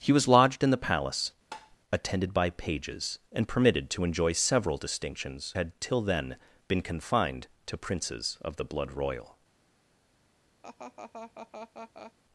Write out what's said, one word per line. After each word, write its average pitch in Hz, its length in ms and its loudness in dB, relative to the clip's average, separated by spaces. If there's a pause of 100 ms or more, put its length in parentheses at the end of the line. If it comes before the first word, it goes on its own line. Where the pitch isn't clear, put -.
He - 100 2
was 139 160 6
lodged 127 360 8
in 135 80 6
the 127 140 0
palace, 71 460 -2 (600)
attended 95 400 -2
by 90 160 4
pages, - 720 -6 (100)
and 117 160 0
permitted 90 440 4
to 92 120 -2
enjoy 85 300 2
several 87 440 2
distinctions 69 800 -8
had 85 260 -2
till 123 220 0
then 76 340 -2 (320)
been - 140 2
confined 80 640 -2 (180)
to - 140 -10
princes - 640 -6
of 76 140 -6
the 76 80 -6
blood 69 280 -6
royal. 67 460 -6 (3000)